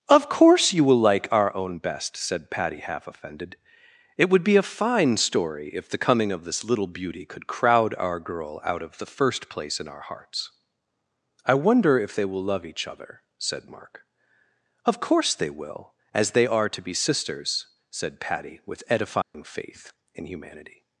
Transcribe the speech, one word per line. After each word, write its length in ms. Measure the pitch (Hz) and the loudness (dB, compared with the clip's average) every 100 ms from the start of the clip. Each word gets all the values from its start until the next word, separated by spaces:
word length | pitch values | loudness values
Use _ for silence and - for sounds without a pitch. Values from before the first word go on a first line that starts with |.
| - | 8
"Of 200 | 285 277 | 6 6
course 440 | - 330 349 - | 8 8 8 4
you 100 | 175 | 4
will 160 | 135 127 | 6 8
like 320 | 107 101 - | 6 4 2
our 220 | 110 101 | 2 2
own 220 | 95 92 87 | 0 -6 -4
best," 400 | 87 71 - - | -6 -6 -10 -8
said 320 | - 85 73 | -6 -6 -6
Patty 300 | - 87 73 | -4 -4 -6
half 280 | - 73 - | -8 -10 -10
offended. 480 | - 76 76 90 - _ _ - _ _ - | -16 -16 -12 -14 -14 _ _ -20 _ _ -2
"It 120 | 180 | 4
would 140 | 185 | 4
be 140 | 175 202 | 6 4
a 180 | 190 | 4
fine 400 | - 220 240 147 110 | -4 0 4 4 2
story 520 | - 113 82 76 73 | 0 0 -2 -6 -8
if 160 | 90 - | -10 -8
the 80 | - | -2
coming 340 | - 117 107 | 2 2 2
of 120 | 90 | -4
this 200 | 85 - | -6 -8
little 240 | 107 117 95 | -2 -2 -2
beauty 380 | 87 92 87 | -6 -8 -10
could 220 | - - - | -14 -16 -12
crowd 480 | - 120 117 107 | -2 4 4 2
our 240 | - 92 87 | -2 -4 -4
girl 400 | 82 82 76 78 | -6 -8 -8 -6
out 180 | 87 87 | -2 -2
of 160 | 82 - | -2 -10
the 80 | |
first 420 | 101 - 135 - - | -12 0 0 0 -8
place 320 | - 76 - | -8 -6 -6
in 80 | 76 | -8
our 140 | 71 | -12
hearts." 500 | - - - - - _ _ _ _ _ _ _ _ _ | -12 -14 -8 -10 -10 _ _ _ _ _ _ _ _ _
"I 80 | - | 0
wonder 440 | 135 170 247 185 131 | 2 4 4 4 2
if 180 | 101 | 0
they 100 | - | -4
will 180 | 98 95 | -2 -2
love 220 | 98 95 | -2 -4
each 220 | 85 - - | -6 -10 -10
other," 340 | - - - _ _ | -12 -18 -20 _ _
said 320 | - 69 - | -8 -8 -12
Mark. 360 | 73 - - _ _ _ _ _ _ _ _ | -20 -20 -20 _ _ _ _ _ _ _ _
"Of 140 | - - | -4 -2
course 340 | - 330 - | 0 0 0
they 160 | - 76 | -4 -6
will, 440 | 76 73 - - _ _ | -6 -12 -12 -16 _ _
as 180 | 104 104 | -2 2
they 160 | 123 120 | 2 2
are 220 | 110 107 | 2 -2
to 120 | - | -6
be 120 | 92 | -8
sisters," 760 | 87 - - - 71 73 - - _ _ | -4 -2 -2 -4 -8 -6 -8 -10 _ _
said 300 | - 80 71 | -8 -8 -8
Patty, 400 | - 82 71 76 | -6 -6 -8 -16
with 180 | - - - | -12 -12 -2
edifying 540 | 113 101 101 - - | -2 0 -4 -6 -10
faith 500 | - - - - - _ _ | -14 -12 -12 -16 -20 _ _
in 120 | 82 | -14
humanity. 580 | 80 87 76 76 - - _ _ | -12 -12 -14 -18 -20 -20 _ _